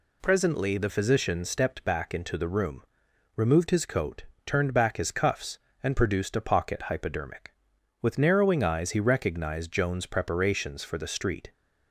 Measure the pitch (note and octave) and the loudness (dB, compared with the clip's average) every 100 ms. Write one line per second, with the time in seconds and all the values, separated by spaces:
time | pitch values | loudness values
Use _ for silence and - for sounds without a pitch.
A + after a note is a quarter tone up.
0 | _ _ - F#3+ F3+ - G2 G2 G2+ - | _ _ 0 2 2 0 0 0 0 0
1 | G#2 C3+ - F2 F2 - C3 - - E2 | 2 2 2 -4 -4 0 -2 -2 -2 -2
2 | E2 E2+ E2+ E2 E2+ G2 F2+ C2 _ _ | -2 -6 -4 -4 -2 0 -2 -6 _ _
3 | _ _ _ - A2+ D#3 E3+ F3 - F#2 | _ _ _ -2 6 6 6 -2 0 -2
4 | D2 - - - - C#3+ C#3+ B2 A2+ - | -2 -8 -18 -16 -2 0 2 2 2 0
5 | E2 - D3 - - - _ _ C3 C3+ | -4 0 0 0 -10 -12 _ _ -2 2
6 | A#2 F#2+ F#2+ A2+ - F#2+ - - - E2 | 4 2 0 -4 2 2 2 -8 -4 -4
7 | E2+ D#2 C#2 - - _ _ _ _ _ | -4 -6 -10 -14 -20 _ _ _ _ _
8 | A#2 C3+ D3+ G3 G3+ E3 F2+ D#2+ F2 G#2+ | -2 2 2 4 4 2 2 0 -2 0
9 | G#2+ C3 G2+ E2+ D#2 D#2 E2 - F2+ F2+ | 2 2 0 -4 -4 -4 -4 -2 0 -2
10 | - F#2 - E2+ G2 G2 - C#2+ - D#2+ | -4 -4 -2 0 2 0 -4 -10 -8 -8
11 | D#2+ - G#2 F2 - _ _ _ _ | -6 -4 -4 -4 -10 _ _ _ _